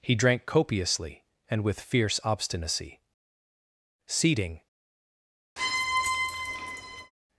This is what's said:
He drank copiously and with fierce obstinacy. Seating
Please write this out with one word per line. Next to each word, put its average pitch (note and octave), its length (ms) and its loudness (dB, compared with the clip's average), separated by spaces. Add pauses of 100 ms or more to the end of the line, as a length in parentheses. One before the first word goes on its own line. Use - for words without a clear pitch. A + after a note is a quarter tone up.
He B2+ 140 4
drank B2 300 4
copiously F#2+ 760 0 (260)
and A2 140 0
with G2+ 160 0
fierce A2+ 440 2
obstinacy. - 760 -4 (1040)
Seating G2 540 2 (2750)